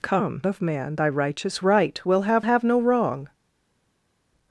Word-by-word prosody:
Come, 190 -2 -2
of 195 0 -3
man, 150 -3 -4
thy 155 -1 0
righteous 145 +6 -3
right 205 +2 +3
will 190 +1 +2
have 225 +1 +2
have 240 +1 +2
no 240 +1 +2
wrong. 235 - 0
195 Hz, 145 wpm, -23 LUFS, 150-225 Hz, -, right